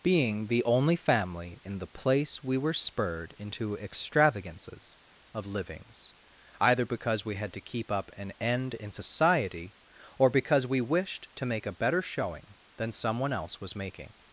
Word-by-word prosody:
Being 120 -12 +3
the 120 +2 +3
only 130 +8 +5
family 90 - 0
in 100 +1 -7
the 95 - -7
place 140 +8 0
we 130 0 0
were 155 +4 0
spurred 85 - -2
into 105 0 -5
extravagances 140 - +1 0.4
of 110 -2 -6
livings, 100 -3 -7 0.5
either 125 0 +6
because 115 -2 -2
we 105 -2 -3
had 105 -1 -5
to 95 - -7
keep 115 +1 -6
up 100 -2 -2
an 100 0 -9
end 125 +2 0
in 105 -3 -10
society, 130 - +3 0.4
or 130 0 +7
because 135 +1 +4
we 130 0 +1
wished 170 +10 -1
to 130 - -4
make 110 -4 -2
a 100 - -3
better 85 - +2
showing - - -5 0.2
than 115 0 -3
someone 120 +6 +2
else - - -4
was 95 +1 -3
making. 95 -2 -9
115 Hz, 165 wpm, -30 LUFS, 100-130 Hz, 0.5 s, or